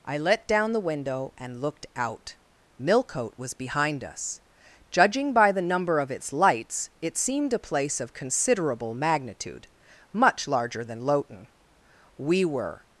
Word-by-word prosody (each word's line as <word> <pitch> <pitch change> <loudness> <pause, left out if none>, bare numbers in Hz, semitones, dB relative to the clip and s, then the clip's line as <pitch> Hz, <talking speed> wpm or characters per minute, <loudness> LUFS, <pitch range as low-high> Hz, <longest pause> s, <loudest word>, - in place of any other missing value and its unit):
I 145 - -4
let 185 +9 +2
down 215 0 +3
the 225 - +1
window 140 -7 -4
and 125 -1 -12
looked 150 0 -5
out; - - -6 0.4
Millcote 170 - +1
was 130 +1 -7
behind 145 +1 -2
us; - - -7 0.5
judging 275 +7 +4
by 215 -5 +8
the 195 -1 -1
number 180 -2 +1
of 140 -2 -2
its 130 - -7
lights, 160 -7 +2
it 165 - -4
seemed 280 +1 +1
a 230 - +2
place 145 -5 -2
of 120 - -8
considerable 130 - 0
magnitude, 135 - -3 0.4
much - - +4
larger 120 -1 -1
than 115 -1 -11
Lowton. 145 +2 -1 0.7
We 170 +7 +2
were 145 -6 -5
150 Hz, 150 wpm, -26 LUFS, 130-195 Hz, 0.7 s, by